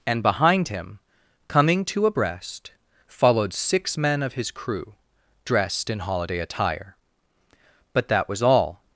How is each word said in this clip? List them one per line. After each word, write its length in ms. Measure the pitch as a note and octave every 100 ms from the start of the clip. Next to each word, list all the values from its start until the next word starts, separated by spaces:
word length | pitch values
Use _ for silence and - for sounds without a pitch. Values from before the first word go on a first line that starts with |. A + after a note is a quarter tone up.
And 180 | - A#2
behind 440 | A2 F#2+ D#3+ F#3+ F3
him, 300 | F#2 F2+ G#2 _ _ _ _ _
coming 380 | D3 D3+ F3+
two 200 | G3 G#3
abreast, 680 | G#3+ E3+ F#2 F2+ - - - _ _ _ _
followed 460 | - B2 A#2 G2+
six 460 | - - F#3 F#3 -
men 240 | D3 C#3+
of 120 | C3+
his 180 | B2+ A2+
crew 440 | - - G2 G#2+ _ _ _ _ _
dressed 440 | - A#2 G2 - -
in 100 | G#2+
holiday 400 | F#2 F#2 F2 F2
attire. 580 | E2 - F#2+ D#2 F#2+ _ _ _ _ _ _ _ _ _ _
But 160 | C3+ -
that 200 | G#2 F2
was 140 | G2+
all. 400 | A#2+ C3 D#2 F2 _